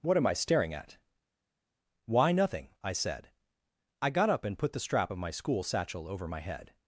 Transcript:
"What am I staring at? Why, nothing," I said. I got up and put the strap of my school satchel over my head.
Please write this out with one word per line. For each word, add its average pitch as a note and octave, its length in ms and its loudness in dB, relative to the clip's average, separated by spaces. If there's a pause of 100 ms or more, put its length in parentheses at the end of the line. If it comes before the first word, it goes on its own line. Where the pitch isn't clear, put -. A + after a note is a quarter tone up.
"What F3 140 2
am D3 80 4
I F#2 80 6
staring F2+ 400 2
at? - 240 -12 (1080)
Why, B2+ 280 4
nothing," F3+ 360 0 (140)
I F#2+ 100 -4
said. - 380 -4 (720)
I C#3 100 0
got F#3+ 180 2
up D#3+ 160 0
and G2+ 140 -4
put D3 140 0
the C3 60 -6
strap G#2 320 0
of F#2+ 80 -6
my F2 140 -4
school G2+ 320 -2
satchel F2+ 420 -4
over F2+ 220 -6
my D#2+ 140 -6
head. E2 320 -10 (140)